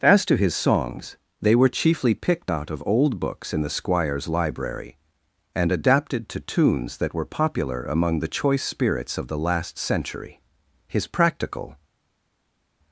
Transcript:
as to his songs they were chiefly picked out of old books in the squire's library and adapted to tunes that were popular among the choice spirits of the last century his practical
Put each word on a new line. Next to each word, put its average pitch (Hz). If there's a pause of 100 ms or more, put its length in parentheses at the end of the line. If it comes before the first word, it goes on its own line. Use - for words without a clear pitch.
as 170
to 127
his 92
songs 65 (280)
they 104
were 123
chiefly 135
picked -
out 78
of 73
old 117
books -
in 80
the 73
squire's 78
library 64 (600)
and 87
adapted 127
to -
tunes 82
that 80
were 82
popular 73
among 82
the 76
choice 139
spirits 82
of 69
the 76
last 85
century - (460)
his -
practical - (1120)